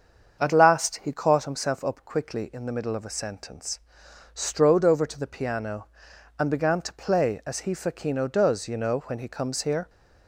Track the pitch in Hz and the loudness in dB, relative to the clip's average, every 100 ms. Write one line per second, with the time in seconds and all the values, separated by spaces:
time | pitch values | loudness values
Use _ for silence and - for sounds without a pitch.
0 | _ _ _ _ 143 160 160 160 - - | _ _ _ _ 2 8 8 6 -2 -6
1 | - - 160 151 143 139 143 131 - - | -8 -2 4 4 2 -6 -4 -2 -4 -6
2 | - 156 - 117 110 123 120 120 113 110 | -6 -6 -4 -8 -8 -8 -6 -4 -4 -6
3 | 107 - 107 98 - 78 - - _ - | -8 -8 -8 -10 -16 -14 -12 -12 _ -20
4 | - - - - - - 151 175 175 156 | -20 -20 -20 -10 -8 4 6 6 4 2
5 | 151 139 139 - 127 117 110 104 - _ | 0 -4 -10 -6 -4 -4 -6 -8 -12 _
6 | - - - - 147 147 160 175 - - | -20 -20 -20 -4 -2 2 2 0 -4 -10
7 | - 185 135 101 - - - 180 175 - | 0 2 2 -2 -8 -8 -6 -4 -6 -4
8 | 156 135 131 202 190 107 - 113 113 127 | -4 -2 0 2 2 2 -4 -4 -2 -2
9 | - 120 123 - 127 131 151 151 180 _ | -4 -8 -8 -6 -4 -4 -2 -4 -6 _
10 | _ _ | _ _